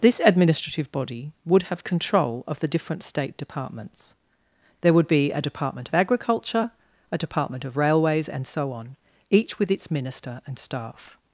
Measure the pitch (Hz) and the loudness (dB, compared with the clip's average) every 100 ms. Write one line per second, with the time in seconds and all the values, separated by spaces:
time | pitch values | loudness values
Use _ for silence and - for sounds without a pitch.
0 | 233 - 226 180 170 151 - - 143 147 | 6 8 6 6 4 4 -2 -6 -6 -6
1 | 120 120 143 _ 165 185 180 180 - 175 | -6 -8 -12 _ 2 2 2 -8 -4 -4
2 | - 196 131 120 - 151 151 160 - 160 | 2 0 0 -4 -8 -4 -2 -2 -4 -8
3 | - - 135 - - - 131 117 107 - | -6 -4 -6 -8 -10 -8 -8 -10 -14 -18
4 | - _ _ _ _ _ _ _ 175 165 | -20 _ _ _ _ _ _ _ 4 6
5 | 160 151 143 143 143 - 139 127 120 165 | 4 2 2 -2 -6 -4 -6 -6 0 0
6 | 190 247 - 233 - 226 226 _ _ _ | 2 0 0 -2 -2 -2 -2 _ _ _
7 | _ 180 - - 143 131 135 127 147 160 | _ -6 -2 -2 -4 -6 -6 0 2 4
8 | 160 156 151 139 131 - 139 120 113 135 | 4 0 -2 -6 -6 -4 -4 -6 -14 -18
9 | _ _ _ 202 226 - 190 196 - 151 | _ _ _ 2 2 -4 -2 -2 -2 -4
10 | 131 - 131 123 - 127 - 131 113 - | -4 -8 -10 -12 -10 -12 -8 -8 -8 -14
11 | - _ _ | -20 _ _